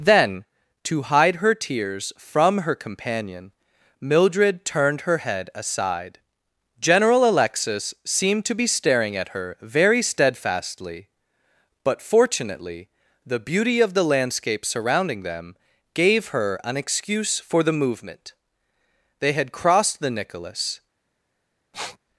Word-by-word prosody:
Then, 110 Hz, -, +5 dB, 0.4 s
to 155 Hz, -4 st, -2 dB
hide 150 Hz, +6 st, +5 dB
her 220 Hz, +5 st, +3 dB
tears 105 Hz, -, -5 dB
from 180 Hz, +6 st, +2 dB
her 165 Hz, -5 st, -2 dB
companion, 100 Hz, -4 st, -8 dB, 0.5 s
Mildred 185 Hz, +6 st, +3 dB
turned 145 Hz, -2 st, 0 dB
her 170 Hz, 0 st, 0 dB
head 95 Hz, -, -6 dB
aside. -, -, -5 dB, 0.6 s
General 220 Hz, +9 st, +5 dB
Alexis -, -, 0 dB
seemed 200 Hz, +3 st, +1 dB
to 235 Hz, -, -1 dB
be 240 Hz, +2 st, 0 dB
staring 115 Hz, -, +2 dB
at 95 Hz, -2 st, -5 dB
her 90 Hz, 0 st, -9 dB
very 185 Hz, -, +3 dB
steadfastly. 100 Hz, -, -2 dB, 0.8 s
But -, -, -1 dB
fortunately 100 Hz, -, 0 dB, 0.3 s
the 120 Hz, -1 st, -4 dB
beauty 215 Hz, -, 0 dB
of 220 Hz, -5 st, +3 dB
the 195 Hz, 0 st, +3 dB
landscape 130 Hz, -8 st, -1 dB
surrounding 180 Hz, -, -1 dB
them 85 Hz, 0 st, -10 dB, 0.4 s
gave 200 Hz, +6 st, +3 dB
her 100 Hz, -2 st, -3 dB
an 120 Hz, +2 st, -5 dB
excuse 210 Hz, +9 st, -1 dB
for 165 Hz, -, 0 dB
the 160 Hz, 0 st, +1 dB
movement. 135 Hz, -8 st, -5 dB, 0.9 s
They 140 Hz, +1 st, +1 dB
had 140 Hz, -4 st, -2 dB
crossed 180 Hz, +4 st, +3 dB
the 140 Hz, -, -3 dB
Nicholas 105 Hz, -5 st, -6 dB
150 Hz, 120 wpm, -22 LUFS, -, 0.9 s, Then